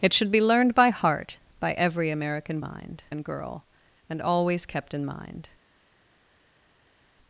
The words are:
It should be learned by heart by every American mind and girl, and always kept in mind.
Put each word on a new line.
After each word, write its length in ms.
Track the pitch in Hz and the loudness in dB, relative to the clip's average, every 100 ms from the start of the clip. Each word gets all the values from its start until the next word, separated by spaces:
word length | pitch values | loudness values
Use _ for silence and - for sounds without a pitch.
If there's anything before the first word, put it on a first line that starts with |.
It 120 | 190 | 4
should 180 | - 208 | 4 4
be 100 | 220 | 4
learned 320 | 220 233 247 | 6 6 4
by 160 | 233 247 | 6 4
heart 480 | 208 165 147 - - _ _ | 4 0 0 -6 -18 _ _
by 160 | 165 - | -4 0
every 340 | 175 165 160 | 0 0 -2
American 520 | 151 151 147 151 156 | -2 -4 -6 -4 -6
mind 460 | - - - 165 - | -6 -12 -14 -16 -12
and 140 | 151 | -10
girl, 420 | 151 143 135 - _ _ _ _ _ | -8 -8 -8 -12 _ _ _ _ _
and 140 | 160 | -6
always 420 | - 175 175 175 | 0 0 0 -2
kept 300 | - 147 - | -4 -8 -6
in 100 | 147 | -6
mind. 460 | 139 - - - - _ _ _ _ _ _ _ _ _ _ _ _ _ _ _ _ _ | -6 -8 -14 -16 -18 _ _ _ _ _ _ _ _ _ _ _ _ _ _ _ _ _